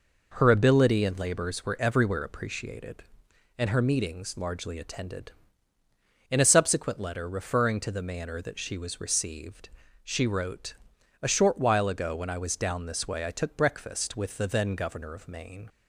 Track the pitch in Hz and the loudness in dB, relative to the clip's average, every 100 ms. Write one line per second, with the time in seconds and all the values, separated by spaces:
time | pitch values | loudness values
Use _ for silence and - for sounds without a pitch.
0 | _ _ _ - 127 107 131 135 127 110 | _ _ _ 4 6 8 8 8 6 6
1 | 101 92 90 87 87 92 - - 117 127 | 2 -2 -4 -4 -4 -4 -6 0 2 4
2 | 110 85 71 - 107 - - - - - | 2 0 -4 -8 -8 -8 -10 -10 -12 -16
3 | - - _ _ _ - 117 127 123 139 | -20 -20 _ _ _ -4 0 2 4 2
4 | 92 87 95 - 87 90 - 82 - - | 0 -6 -10 -6 -6 -4 -8 -8 -10 -10
5 | 95 95 - - _ _ _ _ _ _ | -10 -10 -14 -20 _ _ _ _ _ _
6 | _ _ _ 131 135 165 160 156 - - | _ _ _ 4 8 8 6 0 0 -6
7 | 92 87 87 95 - 123 117 107 - 98 | -6 -6 -6 -6 0 2 2 0 -4 -6
8 | 90 87 85 82 90 - - 95 85 - | -6 -6 -6 -8 -8 -8 -8 -6 -8 -8
9 | - - 87 78 82 - - - - _ | -2 -2 -2 -10 -14 -16 -20 -20 -20 _
10 | - - 123 98 90 - - - - _ | -6 0 0 0 -2 -6 -14 -16 -20 _
11 | _ _ - - 196 - 127 107 101 90 | _ _ -2 4 4 4 4 4 2 -2
12 | 85 80 90 90 90 - 95 90 85 82 | -4 -4 -4 -6 -4 -2 -2 -2 -6 -6
13 | - 82 85 - 156 - 151 - - 98 | -6 -4 -4 -4 -6 0 0 0 -12 -8
14 | - 107 98 - 101 110 101 92 85 90 | -6 -4 -6 -4 0 0 0 -2 -4 -6
15 | 78 80 - 82 87 95 107 _ | -12 -12 -12 -14 -14 -14 -16 _